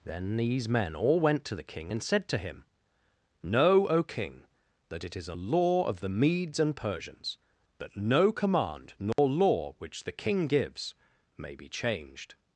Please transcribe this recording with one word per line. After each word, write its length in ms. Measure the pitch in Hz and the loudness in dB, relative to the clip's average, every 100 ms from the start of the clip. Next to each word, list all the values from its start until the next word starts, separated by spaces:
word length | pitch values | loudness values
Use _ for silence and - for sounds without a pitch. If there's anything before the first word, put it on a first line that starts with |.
Then 340 | - 82 95 113 | -8 -6 -4 -2
these 300 | 117 131 110 | 0 -2 0
men 280 | 120 90 | 0 0
all 240 | 78 117 170 | 0 2 4
went 260 | 156 147 | 4 2
to 100 | - | -2
the 80 | 92 | -8
king 300 | - - 80 | -8 -10 -6
and 100 | 110 | -6
said 240 | - 208 196 | 0 -2 0
to 80 | 107 | -4
him, 260 | 85 69 - _ _ _ _ _ _ _ | -4 -10 -20 _ _ _ _ _ _ _
"Know, 440 | 82 117 165 196 196 | 0 4 6 6 6
O 140 | 165 | 2
king, 440 | 165 - 82 64 - _ _ _ _ | 0 -6 -6 -10 -20 _ _ _ _
that 160 | 85 | -8
it 120 | 87 - | -8 -8
is 120 | 82 | -8
a 80 | |
law 520 | 85 95 165 175 180 - | -8 -2 0 2 0 0
of 120 | 107 | -2
the 100 | 98 | -2
Medes 500 | 98 147 175 175 147 | 2 2 2 -2 0
and 160 | 151 | 0
Persians, 640 | 143 110 82 - 67 - - _ _ _ _ | 0 -4 -4 -8 -12 -12 -12 _ _ _ _
that 180 | - 101 | -12 -4
no 340 | 107 135 196 | 2 4 4
command 640 | 220 196 175 95 73 65 - | 2 2 2 0 -4 -14 -6
nor 280 | 202 220 139 | -2 2 2
law 460 | 147 190 98 71 - | 4 4 2 -2 -10
which 240 | 85 - | -12 -8
the 80 | - | -10
king 360 | - 220 196 151 | -4 -2 0 2
gives 460 | 143 82 - - - _ _ _ | 2 0 -6 -14 -14 _ _ _
may 200 | - 73 | -14 -12
be 120 | 71 71 | -12 -12
changed." 680 | - 120 95 69 67 - - _ | -4 -2 -2 -8 -16 -18 -20 _